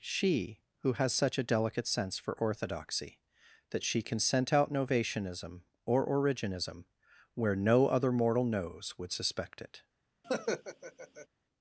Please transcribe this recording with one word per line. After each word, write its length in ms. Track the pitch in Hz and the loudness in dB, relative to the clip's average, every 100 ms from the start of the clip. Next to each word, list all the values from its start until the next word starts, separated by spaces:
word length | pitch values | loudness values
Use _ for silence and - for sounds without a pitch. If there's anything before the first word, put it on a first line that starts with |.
She, 580 | - - 196 143 90 104 _ _ | -6 0 2 2 0 -8 _ _
who 140 | 135 | -2
has 200 | 120 131 | 2 0
such 240 | - 135 - | 2 0 0
a 60 | |
delicate 420 | 120 110 110 - | 0 2 2 -2
sense 320 | - - 98 - | -2 -2 -2 -4
for 160 | - | -8
orthodoxy, 880 | - 110 107 98 82 - - 71 - _ _ - - _ | -2 -2 -2 -4 -6 -6 -8 -8 -16 _ _ -20 -20 _
that 140 | - | -4
she 180 | - 117 | -2 -2
can 180 | - 113 | -2 -2
scent 320 | - 131 127 | 2 2 4
out 200 | 147 147 | 2 4
Novatianism 920 | 143 131 127 110 110 95 90 85 87 _ _ | 0 0 0 0 -4 -4 -6 -12 -14 _ _
or 220 | - 123 - | 0 2 2
Origenism 760 | 143 139 131 104 92 - 85 - _ _ - _ | 0 0 0 -4 -4 -6 -10 -18 _ _ -20 _
where 200 | - 110 | 0 2
no 320 | 98 101 123 135 | 4 6 6 6
other 240 | 127 127 | 4 2
mortal 320 | 123 117 117 | 2 2 2
nose 540 | 123 107 85 80 - - | 2 0 -4 -8 -12 -10
would 140 | 90 | -8
suspect 500 | - 90 - 85 - | -4 -4 -4 -8 -12
it. 220 | - - _ _ _ _ - 240 - 170 202 - 170 - 156 151 147 _ _ _ | -18 -18 _ _ _ _ -6 -4 -2 -6 -8 -16 -18 -16 -20 -18 -20 _ _ _